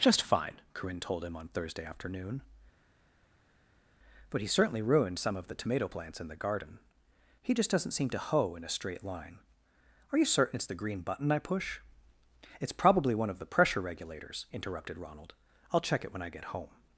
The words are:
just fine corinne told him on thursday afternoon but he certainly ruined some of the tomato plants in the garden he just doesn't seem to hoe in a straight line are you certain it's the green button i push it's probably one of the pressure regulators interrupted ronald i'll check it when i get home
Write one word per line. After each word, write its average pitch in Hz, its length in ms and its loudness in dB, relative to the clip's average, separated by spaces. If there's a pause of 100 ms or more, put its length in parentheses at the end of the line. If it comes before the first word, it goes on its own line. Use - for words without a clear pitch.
just - 220 6
fine 78 320 2 (180)
corinne 90 260 -6
told 85 240 -2
him 85 120 -6
on 80 140 -10
thursday 82 340 -4
afternoon 92 580 -6 (1900)
but - 120 -2
he 107 60 -4
certainly 180 340 2
ruined 110 360 4
some 101 200 -2
of 90 100 -8
the 90 80 -8
tomato 113 320 0
plants 82 320 -10
in 87 80 -8
the 80 80 -12
garden 101 440 -4 (640)
he 254 120 0
just 226 160 2
doesn't - 260 2
seem 135 140 0
to 104 80 -2
hoe 113 360 2
in 82 120 -10
a 87 40 -10
straight - 320 -6
line 87 380 -10 (720)
are 285 60 2
you 311 80 6
certain - 300 4
it's - 100 -2
the 98 100 -6
green 104 240 -4
button 98 320 0
i 151 60 4
push - 420 -4 (800)
it's - 140 -4
probably 170 400 6
one 107 160 2
of 92 100 -6
the 98 60 -8
pressure - 340 4
regulators 85 720 -8
interrupted 85 460 -6
ronald 78 380 -14 (360)
i'll 170 140 4
check - 180 0
it - 120 -10
when 92 80 -6
i 85 80 -6
get 78 140 -12
home - 260 -8 (260)